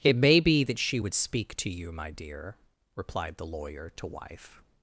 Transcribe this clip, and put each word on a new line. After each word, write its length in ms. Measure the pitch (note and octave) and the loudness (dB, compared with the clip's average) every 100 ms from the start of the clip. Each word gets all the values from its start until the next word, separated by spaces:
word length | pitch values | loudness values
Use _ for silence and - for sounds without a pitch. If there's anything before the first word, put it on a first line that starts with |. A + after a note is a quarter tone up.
"It 140 | C#3+ | 4
may 240 | B2 C#3 E3 | 6 8 8
be 240 | E3 D3+ | 8 4
that 160 | C3 A#2 | 2 -2
she 200 | - B2 | -2 -2
would 180 | G2+ | -2
speak 400 | - - A#2+ G2+ - | -4 -2 -4 -4 -6
to 120 | - | -6
you, 220 | F2 E2+ | -6 -8
my 200 | D#2+ D#2 | -8 -10
dear," 460 | D#2 D#2 D2 E2+ - _ _ _ | -10 -12 -12 -12 -14 _ _ _
replied 420 | - - F#2+ E2 E2 | -10 -6 -4 -6 -8
the 100 | E2 | -8
lawyer 440 | D#2+ D2 D2 D#2+ - | -6 -8 -10 -12 -10
to 100 | E2+ | -10
wife. 540 | - - - - - _ _ | -10 -14 -18 -20 -20 _ _